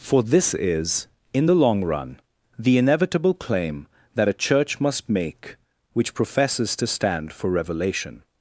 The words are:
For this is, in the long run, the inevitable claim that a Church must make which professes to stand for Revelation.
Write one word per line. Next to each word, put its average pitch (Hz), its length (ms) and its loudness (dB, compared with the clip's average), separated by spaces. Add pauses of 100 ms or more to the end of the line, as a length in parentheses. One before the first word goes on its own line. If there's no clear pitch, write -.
For 131 220 2
this 143 320 2
is, 85 520 -2 (240)
in 139 140 2
the 175 160 4
long 110 240 4
run, 71 380 -6 (360)
the 127 220 4
inevitable 160 560 2
claim 80 540 -4 (260)
that 107 140 2
a 98 80 2
Church - 440 0
must 143 300 -4
make 90 480 -4 (380)
which 117 200 -2
professes 123 600 -2
to 120 100 -4
stand 82 460 -2
for - 160 -4
Revelation. 85 760 -2 (180)